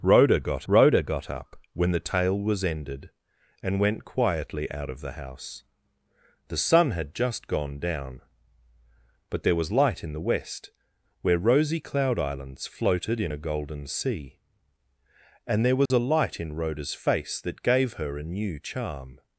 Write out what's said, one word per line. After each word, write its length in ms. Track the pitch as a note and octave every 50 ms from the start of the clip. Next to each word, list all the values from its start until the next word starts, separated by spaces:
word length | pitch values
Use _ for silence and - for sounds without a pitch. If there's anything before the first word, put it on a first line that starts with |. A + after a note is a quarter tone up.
| -
Rhoda 360 | F#2 G2+ A#2+ C#3 C3+ G2+ D#2
got 280 | C2+ D#2+ C#2+ C2+ - -
rhoda 340 | G2 A2 C3 D3+ C3 F#2+
got 260 | D2 - E2 C#2+ - -
up, 280 | C#2+ C2 - _ - - _ _ _
when 160 | E2 F2 F2+
the 160 | F2 E2 -
tale 320 | - - F2+ F2+ F#2 F#2+ G2+
was 260 | G2+ G#2+ G#2+ F#2+ F#2+
ended, 460 | F2 D#2+ D#2 C#2+ C2+ C#2 C#2 D#2+ - _ _ _ _ _ _ _ _ _ _ -
and 160 | F#2+ G2 G2
went 240 | G2+ G#2 A2 - -
quietly 680 | - - - B2 G2+ E2+ D#2+ C#2+ - - D2+ D#2 -
out 200 | - C#2+ D2 C2+
of 100 | C2+ C#2
the 120 | C#2+ C#2
house. 520 | C#2 D#2 C#2+ C2 C2 - - - - - _ _ _ _ _ _ _ _ _ _ _ _ _ _ _ _ _ _
The 80 | E2 D#2
sun 340 | - - D#3+ E3+ E3+ C#3
had 240 | G2 F2 D#2 D2 -
just 320 | - A#2+ B2+ A#2 - - -
gone 320 | - D#2 D2 C#2+ C#2+ C#2+
down; 400 | D#2 F2 E2 D2 C2+ C2 B1+ C2 _ _ _ _ _ _ _ _ _ _ _ _ _ _ _ _ _ _ _ _ _ _
but 140 | F2+ E2+
there 140 | - F#2 F2
was 160 | E2 D#2+ D#2
light 320 | G2+ B2+ C#3+ B2+ F2+ - -
in 80 | D#2+
the 80 | D2 D2+
west, 500 | F2 A2+ A2+ D#2 - - - - - - _ _ _ _ _ _ _ _ _ _
where 260 | - F#2 F2 F2 F2+ A2
rosy 320 | B2+ D3 D#3 C#3+ D#3+ E3
cloud 400 | - - - C#3 C3+ C3 A#2+ F#2
islands 480 | D2+ C#2 C#2+ C2+ C2+ C2+ C2+ - - -
floated 520 | - - A#2 G2+ F#2 F2+ - - A#2 A#2
in 120 | G2+ D#2
a 80 | D2+
golden 500 | D2 D2+ D#2+ D2+ D2+ D2+ C#2+ D2+ D2 D2
sea. 520 | C#2+ - - - C3+ A2 E2 C#2+ C2 _ _ _ _ _ _ _ _ _ _ _ _ _ _ _ _ _ _ _ _ _ _ _
And 160 | - A2+ G#2+ A2+
there 140 | B2 B2+
was 160 | C3 C#3 - C3+
a 120 | A#2+ A#2+
light 340 | C3 D3+ D#3+ C3 - - -
in 140 | E2+ D#2+ D2+
Rhoda's 400 | D#2+ E2 D#2+ D2+ D2 C#2+ - -
face 460 | - - D3 A#2+ E2+ - - - -
that 200 | - F2 E2 -
gave 320 | - B2 B2 C3 C3+ A#2+ -
her 240 | - D#2 C#2+ C#2+
a 60 | D2 D2+
new 360 | D#2+ F2 G2+ G#2+ G2+ D#2+ D2
charm. 640 | - - - C3 A#2+ F#2+ D2 C2+ C2+ C2 B1+ - _ _ _